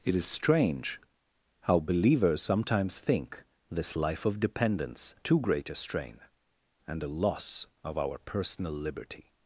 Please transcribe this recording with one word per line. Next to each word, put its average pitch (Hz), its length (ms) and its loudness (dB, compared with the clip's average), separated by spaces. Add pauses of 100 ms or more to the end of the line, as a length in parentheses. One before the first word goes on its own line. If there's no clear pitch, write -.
It 92 120 0
is 87 100 0
strange 98 720 2 (640)
how 87 180 4
believers 87 640 4
sometimes 101 640 0
think 85 420 -2 (260)
this 85 280 -2
life 80 280 -2
of 104 140 0
dependence 104 840 -2
too 160 180 4
great 87 320 0
a 73 40 -8
strain, 62 440 -4 (680)
and 78 160 -6
a 73 40 -4
loss 82 600 -2 (160)
of 78 140 -6
our 71 220 -4
personal 92 540 -4
liberty. 73 600 -8 (120)